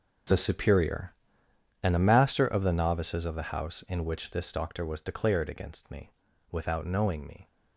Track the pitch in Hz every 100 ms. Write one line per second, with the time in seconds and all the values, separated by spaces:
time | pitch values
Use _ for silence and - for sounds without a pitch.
0 | _ _ - 92 - 92 - 95 80 -
1 | 92 _ _ _ _ _ _ _ 92 85
2 | 95 120 135 - 131 104 95 85 82 85
3 | 82 85 85 80 80 78 78 - - 90
4 | 82 80 - 92 - 82 80 - 82 78
5 | - - 110 92 76 76 71 - - 71
6 | 71 _ _ _ _ 82 85 82 82 95
7 | 107 78 71 - - _ _